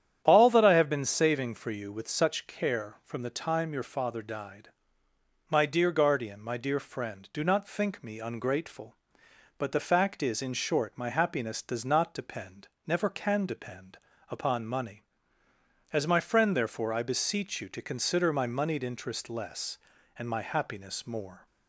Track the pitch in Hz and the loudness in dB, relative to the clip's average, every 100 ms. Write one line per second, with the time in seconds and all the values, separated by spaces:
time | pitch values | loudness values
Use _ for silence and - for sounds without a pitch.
0 | _ _ - 190 240 233 214 165 147 143 | _ _ 8 10 10 8 8 8 6 2
1 | 135 - 156 143 123 110 120 104 101 104 | -2 2 4 4 -2 -6 -6 -6 -6 -8
2 | - - 160 - - - 156 117 104 - | -6 0 0 0 -10 -4 -2 -2 -4 -14
3 | _ 135 120 - - 160 165 143 120 - | _ -8 -8 -6 -2 -2 -2 -4 -4 -4
4 | 123 113 107 107 101 101 - _ _ _ | -4 -4 -8 -10 -10 -16 -20 _ _ _
5 | _ _ _ _ _ 156 151 160 175 156 | _ _ _ _ _ 2 2 2 2 4
6 | 147 139 110 101 110 123 135 139 - - | 4 4 -2 -8 -6 -4 -2 -2 -4 -6
7 | 117 98 95 151 156 196 196 - 208 190 | -6 -8 -12 -4 2 0 0 -4 -4 -4
8 | 120 110 113 117 123 143 165 - 113 _ | -12 -8 -8 -4 -2 -2 -4 -14 -16 _
9 | _ _ _ - _ _ 139 147 - 180 | _ _ _ -20 _ _ -2 -2 2 2
10 | 196 - 135 110 131 123 - 160 107 - | 2 0 -2 -2 -4 -4 0 0 -2 -4
11 | 120 131 170 147 113 110 - 120 127 156 | -2 0 0 -2 -6 -8 -6 -6 0 0
12 | 165 - - 123 95 95 - _ - 170 | 0 -6 -10 -12 -12 -18 -20 _ -4 -2
13 | 196 - - 202 190 113 - 92 92 - | -2 -2 -2 0 -2 -6 -10 -16 -18 -20
14 | _ _ _ 120 139 123 110 127 117 101 | _ _ _ -4 -2 -2 -2 -6 -6 -12
15 | _ _ _ _ _ _ _ _ _ 156 | _ _ _ _ _ _ _ _ _ -2
16 | 151 175 - 226 214 160 110 - 113 113 | 2 2 4 4 4 2 0 -2 -2 -2
17 | 120 123 - 208 196 - 98 - - 127 | -2 -2 -2 -2 -4 -8 -8 -10 -8 -4
18 | - 175 175 143 123 127 156 151 127 123 | 0 2 2 2 -2 -2 -2 -2 -4 -6
19 | - 113 - 117 95 - - - _ _ | -8 -8 -8 -8 -8 -8 -10 -10 _ _
20 | _ - 120 113 101 160 - 104 95 - | _ -10 -4 -4 -2 -4 -4 -10 -10 -10
21 | - 113 95 92 _ _ | -6 -8 -8 -16 _ _